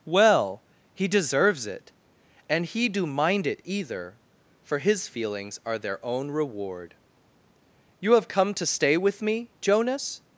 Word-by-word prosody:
Well! 180 - +5 0.3
He 195 0 -1
deserves 180 - +3
it. - - -11 0.6
And 160 +3 +1
he 230 +9 0
do 195 -3 -1
mind 160 +7 +1
it - - -3
either, 140 - -7 0.4
for 145 - -3
his 205 +3 +1
feelings 105 -4 -6
are 115 0 -3
their 95 -1 -6
own 130 +4 -4
reward. 100 - -6 1.0
You 215 +5 +2
have 230 -3 +6
come 195 +1 +2
to 175 - -3
stay 150 0 +3
with 200 +3 0
me, 225 +2 -2
Jonas? 230 +7 +1
170 Hz, 145 wpm, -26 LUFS, -, 1.0 s, have